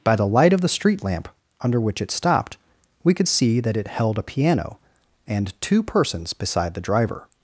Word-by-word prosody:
By 110 0 +4
the 105 -2 +1
light 155 - +6
of 190 - +3
the 175 - +2
street 205 +2 +1
lamp 90 -4 -5 0.3
under 120 -1 +1
which 110 -4 -2
it - - -5
stopped - - 0 0.5
we 175 - +5
could 190 -1 0
see 120 -5 +3
that 115 -2 -2
it 105 -2 -4
held 110 +1 -2
a - - -2
piano 160 +5 -1 0.5
and 100 -2 -3
two 210 +3 +2
persons 85 - -1
beside 85 -3 -3
the - - -8
driver. 105 +5 -2
115 Hz, 200 wpm, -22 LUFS, 100-165 Hz, 0.5 s, light